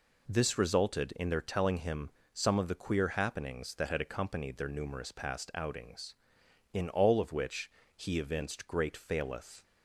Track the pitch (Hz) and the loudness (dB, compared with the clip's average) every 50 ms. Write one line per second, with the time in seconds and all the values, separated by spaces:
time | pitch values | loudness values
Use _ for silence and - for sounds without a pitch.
0 | _ _ _ _ _ - 101 113 120 - - - 98 82 95 90 95 104 - 78 | _ _ _ _ _ 0 2 4 4 4 4 2 2 6 6 4 4 4 2 -2
1 | 71 69 - - 87 87 85 80 - - - 101 95 95 92 85 78 87 78 76 | -2 -2 -2 -2 0 0 0 0 -2 -2 0 2 4 4 2 2 -2 -4 -4 -4
2 | 73 73 _ _ _ _ _ - - 110 101 101 92 85 90 - - - 107 98 | -6 -8 _ _ _ _ _ 0 2 4 4 4 2 0 -4 -6 -2 0 2 4
3 | 95 90 - 104 98 113 - - 73 67 64 62 64 - - - 78 71 82 73 | 4 2 2 0 0 0 -2 -4 -6 -6 -8 -8 -12 -12 -4 -4 -2 0 0 -2
4 | - - - - 98 95 - 82 71 67 65 - 71 71 71 73 76 71 69 65 | -2 -4 -2 -4 -4 -2 -2 -4 -4 -6 -6 -6 -6 -4 -4 -4 -4 -4 -6 -6
5 | 62 - - - - 71 65 - - - - 85 80 76 69 - 58 57 - - | -8 -10 -10 -6 -6 -6 -6 -6 -8 -8 -6 -6 -6 -6 -6 -8 -12 -14 -14 -14
6 | - - - _ _ _ _ _ _ _ _ _ _ _ - 98 87 82 - 87 | -14 -16 -16 _ _ _ _ _ _ _ _ _ _ _ -4 -4 -4 -2 4 6
7 | 98 107 117 113 87 - 78 73 67 - - - - - _ - _ _ _ - | 6 8 6 6 2 0 -2 -2 -2 -2 -4 -8 -10 -10 _ -20 _ _ _ -8
8 | - 98 87 82 76 71 80 78 76 71 - - - - - 85 78 76 - - | -2 0 0 0 0 0 -2 -4 -2 -4 -8 -12 -10 -2 0 0 0 0 -2 -10
9 | - - 87 78 71 65 62 60 - - - - _ _ _ _ | -6 -2 -2 0 0 -2 -6 -8 -10 -16 -20 -20 _ _ _ _